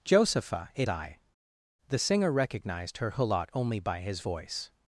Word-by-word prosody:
"Josepha! 205 +3 +5
it - - +1
I" - - -4 0.7
The - - +1
singer 200 -4 +4
recognized 100 -10 -2
her 110 -2 -2
Hulot 110 -10 +1
only 120 -4 0
by 85 -1 -3
his 95 -2 -4
voice. 85 - -5
115 Hz, 145 wpm, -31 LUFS, 90-135 Hz, 0.7 s, Josepha